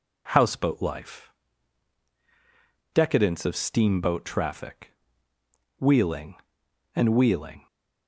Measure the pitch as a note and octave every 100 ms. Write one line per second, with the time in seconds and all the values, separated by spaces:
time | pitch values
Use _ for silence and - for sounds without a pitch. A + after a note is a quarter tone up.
0 | _ _ - D3 A#2 - E2+ - D#2+ -
1 | - - - _ _ _ _ _ _ _
2 | _ _ _ _ _ _ _ _ _ -
3 | D#3+ B2+ G2+ E2+ F#2 - - - G#2+ F#2+
4 | F2+ F2 - - D#2 - - - - _
5 | _ _ _ _ _ _ _ _ C#3 C#3
6 | F2+ D2+ D#2 F2+ _ _ _ _ _ -
7 | A#2 A2+ B2+ F2 C#2+ - _ _ _ _